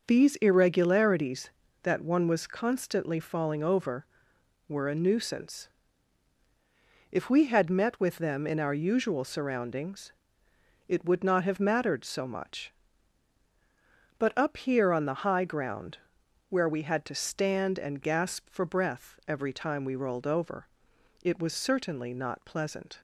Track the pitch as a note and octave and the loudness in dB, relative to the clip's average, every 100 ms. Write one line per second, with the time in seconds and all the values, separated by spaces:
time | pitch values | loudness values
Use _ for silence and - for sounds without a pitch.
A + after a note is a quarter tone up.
0 | - A#3+ C#4 - G#3 F#3 F3+ F3+ F3 F#3+ | 4 6 6 6 6 8 6 6 4 6
1 | A3 F3 C3+ C3 - _ _ _ F3 E3 | 4 2 -2 -6 -12 _ _ _ -2 -2
2 | D#3 F3 E3+ E3 - - A#3 B3+ - G3+ | 0 2 2 0 -2 -4 -2 -2 -2 -4
3 | - E3 - E3+ D#3 D3+ D#3 F#3+ D3+ B2 | -2 -4 -4 -4 -2 0 0 0 0 -8
4 | - _ _ _ _ _ - C#3+ C#3 D3+ | -10 _ _ _ _ _ -8 -4 -2 0
5 | F3+ A3 - - - - - _ _ _ | 2 0 -2 -8 -10 -16 -18 _ _ _
6 | _ _ _ _ _ _ _ _ _ _ | _ _ _ _ _ _ _ _ _ _
7 | _ F3+ - C4+ D4 A3+ F3 F#3 A3 - | _ -4 2 4 6 4 4 2 0 0
8 | F3+ - E3 C#3 D3+ D#3 D3 C#3+ E3+ B3 | -2 0 -4 -2 -2 -2 -2 -2 0 0
9 | A#3+ D3 C3 - C#3+ B2+ A#2+ B2+ E3 G3 | 0 -4 -4 -6 -4 -4 -4 -6 -8 -10
10 | - _ _ _ _ _ _ _ - F3+ | -18 _ _ _ _ _ _ _ -4 -2
11 | F3 F3+ F#3+ F#3 F3+ F#3 G3 A#3 B3 C3+ | 2 0 2 2 2 0 2 2 0 -2
12 | - - C3 G#2 - - - _ _ _ | -4 -8 -6 -8 -10 -12 -14 _ _ _
13 | _ _ _ _ _ _ _ _ _ _ | _ _ _ _ _ _ _ _ _ _
14 | _ _ A3 - D4 - - A#3+ F#3+ E3 | _ _ 0 2 0 -2 2 4 4 4
15 | C#3+ C3+ G3+ F#3 F#3 D3+ B2+ G#2 - - | 0 -2 0 0 0 -4 -4 -6 -10 -16
16 | _ _ _ _ _ F#3 E3 D#3 D3+ D#3 | _ _ _ _ _ 0 2 0 -2 -2
17 | - C#3+ - - G3 F#3+ F#3+ F#3+ C#3+ C#3+ | -2 -8 -8 -2 0 2 0 -2 -4 -4
18 | D#3 D#3+ F3+ - _ - F3 F#3 F3+ B2 | -2 0 -2 -6 _ -6 -2 0 -2 -4
19 | - - - D3 C#3 - E3 D3 C3+ C3 | -14 -16 -8 -4 -4 -4 -4 -4 -4 -4
20 | C3+ B2 C3+ D#3+ E3+ - - _ _ _ | -4 -4 -2 -2 -2 -10 -14 _ _ _
21 | _ _ F3+ E3+ E3 - - C4 - C#3+ | _ _ -2 -2 -4 -2 0 0 -2 -8
22 | A#2+ B2 B2+ - - E3 D#3 - - - | -8 -6 -6 -6 -8 -6 -6 -8 -16 -20